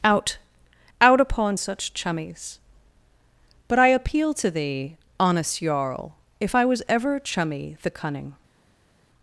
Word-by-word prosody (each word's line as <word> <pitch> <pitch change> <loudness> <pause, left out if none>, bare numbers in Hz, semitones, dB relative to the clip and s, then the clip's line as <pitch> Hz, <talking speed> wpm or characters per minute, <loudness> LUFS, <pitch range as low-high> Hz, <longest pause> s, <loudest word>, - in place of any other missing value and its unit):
Out 210 -2 +3 0.6
out 250 +3 +9
upon 210 -7 -1
such 195 +1 -5
chummies! 165 -2 -7 1.1
But 240 +1 +1
I 255 0 +9
appeal 305 +4 +1
to 215 -7 -1
thee, 145 -2 -5 0.2
honest 175 -4 +1
Jarl, 145 -1 -4 0.2
if 210 +1 -3
I 245 0 +5
was 250 -2 0
ever 275 +5 0
chummy 150 - -5
the - - -4
cunning. 70 0 -9
195 Hz, 125 wpm, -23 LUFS, 155-245 Hz, 1.1 s, out